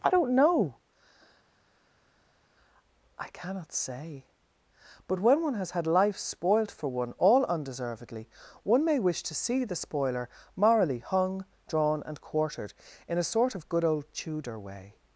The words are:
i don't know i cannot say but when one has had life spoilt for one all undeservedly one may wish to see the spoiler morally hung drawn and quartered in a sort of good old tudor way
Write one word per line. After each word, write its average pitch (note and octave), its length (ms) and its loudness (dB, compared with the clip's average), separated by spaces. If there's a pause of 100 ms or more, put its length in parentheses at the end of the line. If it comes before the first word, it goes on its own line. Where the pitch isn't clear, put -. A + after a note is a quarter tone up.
i A#3 60 2
don't D4+ 240 2
know C4 460 4 (2500)
i - 100 -10
cannot F3+ 440 -10
say C3+ 540 -8 (800)
but F#3 120 0
when B3 220 6
one D4 140 -2
has G3 160 -4
had E3 160 -2
life F#3+ 320 4
spoilt G#3 520 0
for C#3 200 -6
one B2 220 -4
all A#3 340 4
undeservedly B2 840 -6 (340)
one B3+ 220 2
may D4+ 140 2
wish F3+ 240 0
to - 120 -10
see B3+ 300 -2
the G3 120 -6
spoiler B2+ 520 -2 (260)
morally F#3+ 440 2
hung F#3+ 480 -2 (200)
drawn D3+ 360 0
and D3+ 180 -10
quartered D#3 540 -4 (340)
in E3+ 80 0
a F3 160 0
sort B3 220 2
of - 140 -10
good E3+ 140 2
old D#3 300 0
tudor C#3+ 460 -8
way G2 400 -14 (160)